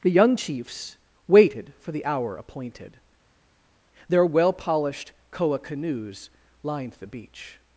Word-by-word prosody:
The 180 Hz, -, +3 dB
young 210 Hz, +8 st, +6 dB
chiefs 145 Hz, -, -7 dB, 0.3 s
waited 195 Hz, -6 st, +6 dB
for -, -, -12 dB
the 150 Hz, -2 st, -8 dB
hour 140 Hz, -5 st, -4 dB
appointed. 125 Hz, -5 st, -15 dB, 1.1 s
Their 175 Hz, 0 st, +5 dB
well 170 Hz, +2 st, +3 dB
polished 155 Hz, -5 st, -4 dB, 0.2 s
koa 155 Hz, -6 st, -2 dB
canoes 140 Hz, -, -9 dB, 0.3 s
lined 145 Hz, -5 st, -7 dB
the 95 Hz, -, -18 dB
beach. 110 Hz, -1 st, -17 dB
150 Hz, 125 wpm, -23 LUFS, 130-175 Hz, 1.1 s, young